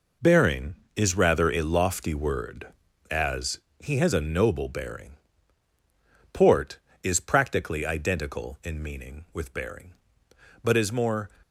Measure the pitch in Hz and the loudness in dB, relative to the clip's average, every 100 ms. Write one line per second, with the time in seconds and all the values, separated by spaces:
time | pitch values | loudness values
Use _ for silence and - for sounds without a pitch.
0 | _ _ 170 170 104 65 71 - _ - | _ _ 6 6 4 0 -8 -12 _ -2
1 | 104 95 87 80 82 73 78 87 92 - | 0 2 2 4 2 0 0 2 0 -2
2 | - 76 73 65 57 - - _ _ _ | -6 -4 -4 -4 -8 -14 -18 _ _ _
3 | _ 80 73 65 64 - _ _ - 135 | _ -2 -2 -4 -8 -10 _ _ -6 0
4 | 170 90 76 82 117 78 65 65 60 55 | 0 0 -2 2 2 2 -6 -6 -10 -12
5 | - - _ _ _ _ _ _ _ _ | -16 -20 _ _ _ _ _ _ _ _
6 | _ _ _ - 185 80 69 - _ _ | _ _ _ 6 6 6 2 -14 _ _
7 | 92 90 - 139 135 95 - 78 76 80 | -2 -2 2 2 2 -2 -2 -6 -4 -4
8 | 78 87 73 - 60 73 85 78 76 69 | -2 -4 -4 -8 -10 -12 -10 -8 -8 -10
9 | 64 73 - - 73 - 62 - 92 _ | -14 -18 -12 -10 -8 -8 -10 -12 -20 _
10 | _ _ _ _ - - 113 117 104 123 | _ _ _ _ -20 -6 0 2 2 -2
11 | 117 107 104 _ _ | -2 -2 -6 _ _